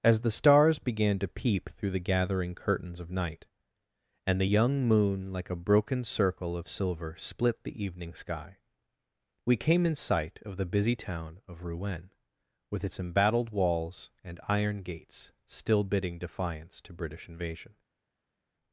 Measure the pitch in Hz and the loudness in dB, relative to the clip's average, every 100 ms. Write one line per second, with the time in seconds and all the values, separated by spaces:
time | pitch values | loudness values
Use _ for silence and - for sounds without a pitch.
0 | 117 110 117 - 147 143 156 160 - 107 | 4 4 2 4 8 8 6 2 -4 2
1 | 104 98 95 - 123 95 - - 98 92 | 2 2 -2 -2 0 0 -2 -4 -2 -2
2 | 90 92 92 95 90 87 - 98 87 87 | 0 2 2 0 -2 -4 0 0 -2 -10
3 | 87 92 85 80 - _ _ _ _ _ | -6 -2 -4 -6 -18 _ _ _ _ _
4 | _ _ - 95 95 104 120 139 123 107 | _ _ -2 0 4 4 4 2 4 6
5 | 101 98 95 92 - 87 87 101 - 127 | 4 0 -4 -6 -4 -6 4 4 4 -4
6 | 120 - 98 - 87 87 82 - 95 85 | -4 0 0 0 -4 -4 -6 -4 -2 -2
7 | 82 82 - - 120 - - - 98 90 | -8 -8 -10 0 0 0 -10 -6 -8 -6
8 | 85 - - 78 80 - _ _ _ _ | -10 -10 -8 -8 -8 -20 _ _ _ _
9 | _ _ _ _ - 123 - 175 170 151 | _ _ _ _ -2 0 2 2 2 0
10 | - 87 78 - 104 95 90 104 107 120 | 0 0 -2 -10 -10 -4 0 2 2 0
11 | - 85 80 82 - 85 87 85 101 85 | -4 -6 -8 -14 -16 -10 -8 -4 -4 -6
12 | 90 _ _ _ _ _ _ 101 90 - | -10 _ _ _ _ _ _ -4 -4 -4
13 | 87 87 104 117 117 101 90 82 82 - | 0 2 4 2 0 2 2 2 -2 -10
14 | - _ 92 85 - 104 104 104 92 80 | -20 _ -14 -10 -2 0 0 -2 -8 -10
15 | - - - _ _ - - 107 98 98 | -12 -18 -18 _ _ -10 2 2 2 -2
16 | 90 85 82 - 90 80 82 - - 85 | -2 -6 -10 -4 -4 -6 -12 -20 -18 -8
17 | 82 80 - 82 85 82 - _ _ _ | -8 -8 -14 -8 -6 -6 -14 _ _ _
18 | _ _ _ _ _ _ _ | _ _ _ _ _ _ _